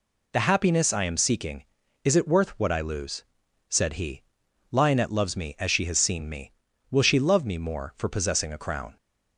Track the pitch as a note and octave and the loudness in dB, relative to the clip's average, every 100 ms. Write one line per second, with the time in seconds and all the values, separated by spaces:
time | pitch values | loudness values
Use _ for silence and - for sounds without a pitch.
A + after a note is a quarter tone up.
0 | _ _ _ A#2+ A2 G3 F#3 E3 D#3 G#2+ | _ _ _ 0 2 4 4 4 2 0
1 | F2+ E2 - A2+ D#2+ C#2+ _ _ _ _ | 0 0 0 0 -2 -8 _ _ _ _
2 | C#3 D#3 - F3+ F#3+ - G#2 E2 D#2 D2+ | 2 2 4 2 2 -2 0 0 -2 -6
3 | C#2 - _ _ _ _ _ - E2+ D2+ | -6 -12 _ _ _ _ _ 0 0 -2
4 | D#2+ B1+ _ _ _ _ _ A#2+ D3 C3 | -6 -8 _ _ _ _ _ 2 4 2
5 | A2 G#2+ G2 F#2+ D#2 - F#2 - E2+ E2+ | 2 0 -2 -2 -8 -4 -2 -2 0 -2
6 | - E2+ D#2 D2 C2+ _ _ _ _ C3 | -2 -2 -6 -10 -14 _ _ _ _ 2
7 | B2 C#3 D3 G3 B2 E2+ E2 D#2 C#2 - | 4 2 4 2 0 -4 -4 -6 -8 -6
8 | G#2 G#2+ F#2 D#2 D#2 D2+ - D2 A1+ - | -4 -2 -2 -2 -4 -8 -6 -8 -8 -16
9 | _ _ _ | _ _ _